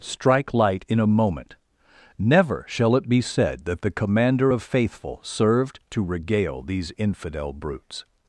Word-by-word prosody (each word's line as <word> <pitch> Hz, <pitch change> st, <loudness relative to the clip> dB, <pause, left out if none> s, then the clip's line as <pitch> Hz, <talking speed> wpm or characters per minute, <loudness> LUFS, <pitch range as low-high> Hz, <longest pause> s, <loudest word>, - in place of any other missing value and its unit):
strike 130 Hz, +1 st, +1 dB
light 105 Hz, -5 st, +2 dB
in 110 Hz, -, +1 dB
a 110 Hz, -, +3 dB
moment! 105 Hz, -, +1 dB, 0.6 s
never 155 Hz, -, +3 dB
shall 115 Hz, 0 st, +2 dB
it 130 Hz, -, 0 dB
be 125 Hz, 0 st, +4 dB
said 115 Hz, -, -2 dB
that 90 Hz, 0 st, -5 dB
the 105 Hz, -, -2 dB
Commander 120 Hz, +8 st, +2 dB
of 125 Hz, -5 st, +1 dB
Faithful 120 Hz, -6 st, -3 dB
served 120 Hz, +5 st, 0 dB
to 110 Hz, -, -2 dB
regale 90 Hz, -4 st, -2 dB
these 90 Hz, +3 st, -6 dB
infidel 80 Hz, -9 st, -5 dB
brutes." 70 Hz, -, -11 dB
110 Hz, 150 wpm, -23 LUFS, 90-125 Hz, 0.6 s, be